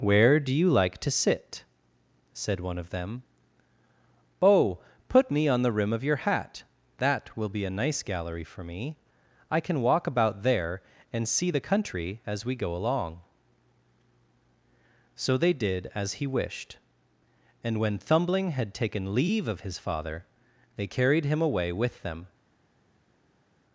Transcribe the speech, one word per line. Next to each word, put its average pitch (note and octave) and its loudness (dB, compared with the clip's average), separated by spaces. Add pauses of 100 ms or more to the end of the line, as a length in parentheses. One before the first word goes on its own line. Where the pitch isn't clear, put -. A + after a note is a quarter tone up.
"Where G#2+ 6
do C3+ -4
you E3 2
like F#2+ 4
to C#3+ -2
sit?" - -2 (720)
said G2 -4
one F2+ -4
of E2+ -10
them. G2 -6 (1200)
"Oh! E3 6 (300)
put B3+ 4
me D3+ 2
on B2+ 2
the B2 2
rim G#2 2
of A2+ -2
your C#3+ 0
hat, - -4 (340)
that C3 -2
will A2 -2
be G2+ -4
a F#2+ -4
nice C#3 -2
gallery E2+ -6
for F2+ -14
me; F#2+ -8 (560)
I E3 0
can D#3+ -2
walk C#3 2
about A2 0
there, F#2+ 0 (320)
and A#2 -2
see F3+ -2
the D3 0
country G#2+ -4
as G#2 -6
we B2+ -2
go F#2+ -4
along." F2+ -4 (2000)
So C3 0
they E3 4
did G2 -2
as G2+ -4
he C#3+ -4
wished; A#2+ -4 (840)
and A2+ 0
when G#2+ 2
Thumbling F3 2
had A#2+ -2
taken G2+ -2
leave F#3 0
of G2+ -4
his F2+ -8
father, D#2+ -4 (520)
they G2+ -4
carried C#3+ 2
him D3+ 0
away F#2 0
with A#2 -2
them. E2+ -8 (1500)